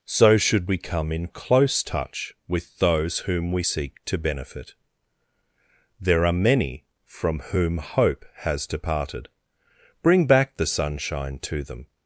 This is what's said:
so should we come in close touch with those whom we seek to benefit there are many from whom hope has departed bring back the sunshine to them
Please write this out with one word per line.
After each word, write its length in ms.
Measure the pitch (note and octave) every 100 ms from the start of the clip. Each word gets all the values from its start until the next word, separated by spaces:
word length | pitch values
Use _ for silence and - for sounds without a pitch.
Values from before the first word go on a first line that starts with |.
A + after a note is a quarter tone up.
so 320 | - - A2 A2
should 300 | - G#2 F2+
we 100 | F#2+
come 340 | - E2+ D#2
in 160 | D#2+ E2+
close 560 | - - B2+ C#3 -
touch 500 | - D#2 C2 - - - -
with 320 | F2 - _
those 400 | F2+ D#2+ D#2+ -
whom 320 | - F2+ F2
we 120 | F#2
seek 340 | F2 - C#2+ _
to 120 | - F2
benefit 580 | D#2 C#2+ C2 B1+ - _ _ _ _ _ _ _ _ _ _ _ _ _
there 260 | F#2 E2
are 80 | E2+
many 520 | F2 G#2 C3+ C#2+ B1+ _ _
from 340 | _ - E2+ D#2
whom 400 | - F#2+ E2+ E2
hope 460 | - - A2 C#2+ -
has 320 | - E2 C#2+ -
departed 600 | D#2 E2 D#2 C#2 - - _ _ _ _ _ _ _
bring 240 | E3 F#3 C#3
back 300 | C3+ C3 -
the 100 | D#2
sunshine 720 | - D2+ D2 - D2 C#2 C2+
to 240 | - D#2
them 240 | C2+ A#1+ B1+ _